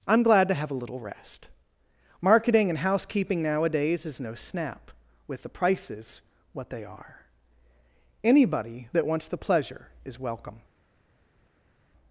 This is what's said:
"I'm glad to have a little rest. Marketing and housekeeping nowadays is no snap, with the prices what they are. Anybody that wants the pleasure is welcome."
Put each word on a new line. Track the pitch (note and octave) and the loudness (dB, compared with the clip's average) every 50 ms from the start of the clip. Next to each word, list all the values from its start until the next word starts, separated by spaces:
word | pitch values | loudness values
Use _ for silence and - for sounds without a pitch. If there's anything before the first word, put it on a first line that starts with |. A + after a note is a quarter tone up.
| _ | _
"I'm | - G#3 A#3 A#3 | 4 4 4 6
glad | A3+ A3 G3 F#3 | 6 6 6 6
to | F3+ F#3 | 2 0
have | C#3 D3+ C#3+ | -2 -2 -4
a | C#3+ B2+ | -4 -6
little | A#2+ - A#2+ C3 | -6 -8 -10 -10
rest. | A2+ G#2 - - - - - - - - - _ _ _ _ _ _ _ _ _ _ _ _ _ | -10 -10 -12 -12 -16 -18 -18 -18 -18 -20 -20 _ _ _ _ _ _ _ _ _ _ _ _ _
Marketing | - F#3 G#3+ A3+ A3+ B3 G#3+ A3 G#3 F#3 | 4 6 6 6 6 4 4 4 4 2
and | D#3+ C#3 | 0 -2
housekeeping | D#3 F#3+ G3 F#3 - - - G#3 F#3 - F#3+ E3+ | 0 0 -2 -2 -4 -4 -2 -4 -2 0 -2 -2
nowadays | D#3+ D#3 D3+ D3+ E3 E3 D3+ D3 D3 D#3 E3+ E3 - | 0 -2 0 0 0 0 0 0 0 0 -2 -2 -4
is | D#3+ C3+ - | -10 -8 -8
no | B2+ A2+ A#2 | -10 -10 -10
snap, | - - - - F3+ D3+ C3 - - - - - _ _ _ _ _ _ | -10 -12 -8 -6 -6 -6 -6 -8 -12 -18 -20 -20 _ _ _ _ _ _
with | - C#3 - - | -12 -12 -10 -10
the | B2 | -14
prices | - - F3+ F#3 G3 - - - A2+ G#2 A2 - - - _ _ _ _ _ _ _ | -6 0 2 2 2 0 -2 -10 -12 -12 -12 -16 -18 -20 _ _ _ _ _ _ _
what | C#3 B2+ _ | -12 -10 _
they | C3 A#2 G#2+ | -10 -10 -10
are. | G2 G2 - - - C#3+ - _ _ _ _ _ _ _ _ _ _ _ _ _ _ _ _ _ _ _ _ - | -12 -14 -16 -18 -20 -20 -20 _ _ _ _ _ _ _ _ _ _ _ _ _ _ _ _ _ _ _ _ 4
Anybody | A3 C4 D4 C4 F3+ D3 B2 G#2 A#2 A#2 B2 A#2+ A2+ | 6 6 8 6 6 2 -2 -4 -6 -12 -14 -14 0
that | - E3+ D3 | 0 0 2
wants | D3+ D#3+ D#3+ - - | 2 -2 -4 -4 -6
the | - D3+ | -8 -6
pleasure | - - F#3 D#3 C3+ - - - - - - - - | 0 2 2 2 2 -2 -10 -16 -18 -20 -20 -16 -14
is | C3 A#2 B2 | -14 -12 -8
welcome." | C3 B2 A#2 A2 - - G#2+ A2+ _ _ _ _ _ _ _ _ _ _ _ _ _ _ _ _ _ _ _ _ _ _ _ _ _ _ _ _ _ _ | -6 -6 -6 -8 -10 -16 -16 -16 _ _ _ _ _ _ _ _ _ _ _ _ _ _ _ _ _ _ _ _ _ _ _ _ _ _ _ _ _ _